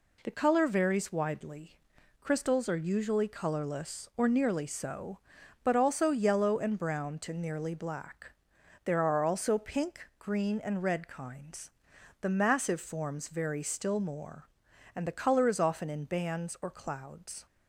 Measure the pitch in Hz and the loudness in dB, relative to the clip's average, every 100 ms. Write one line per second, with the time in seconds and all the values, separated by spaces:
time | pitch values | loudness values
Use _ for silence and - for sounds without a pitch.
0 | _ _ - - 302 330 311 196 185 196 | _ _ -12 2 4 6 4 4 4 2
1 | - 165 156 147 156 151 160 _ _ _ | 0 -2 -2 -4 -10 -14 -16 _ _ _
2 | _ _ - 285 - 254 240 165 165 202 | _ _ 0 2 4 2 2 -2 0 0
3 | 214 214 214 - 170 151 147 143 165 - | 2 0 0 -2 -2 -2 -2 -6 -8 -12
4 | - - 240 247 262 170 147 - 135 139 | -10 0 4 4 2 0 -4 -6 -6 -6
5 | - 190 _ - - _ 247 240 269 285 | -10 -12 _ -20 -20 _ 2 4 4 2
6 | 311 269 208 202 202 214 220 214 165 151 | 2 4 4 4 2 2 0 -2 -2 -2
7 | 147 156 - 165 165 156 160 156 165 151 | -4 -6 -8 -6 -4 -4 -4 -4 -6 -8
8 | - - - _ _ _ _ - - 170 | -10 -18 -20 _ _ _ _ -8 0 2
9 | 160 151 156 185 - 214 214 277 330 - | 4 4 2 2 2 0 0 -2 -2 -6
10 | - _ - 202 202 208 - 196 190 170 | -20 _ -2 0 0 0 -2 0 0 0
11 | 170 - 127 135 147 - - _ _ - | -4 -12 -12 -12 -14 -16 -16 _ _ -20
12 | - _ 190 190 214 262 - 170 - 160 | -20 _ 0 4 4 4 2 -2 -2 -6
13 | 151 147 - 160 160 147 147 - 196 208 | -4 -6 -6 -4 -2 -2 -4 -4 -2 0
14 | 185 147 - 156 - _ _ - - - | -2 -4 -10 -14 -20 _ _ -20 -12 -6
15 | 170 - 262 262 247 202 165 160 156 151 | -4 0 4 6 4 4 2 2 -6 -6
16 | 147 175 175 165 170 - 180 - - 139 | -4 -2 -2 -4 -6 -8 -10 -8 -8 -8
17 | 139 156 175 - - _ | -10 -16 -14 -16 -16 _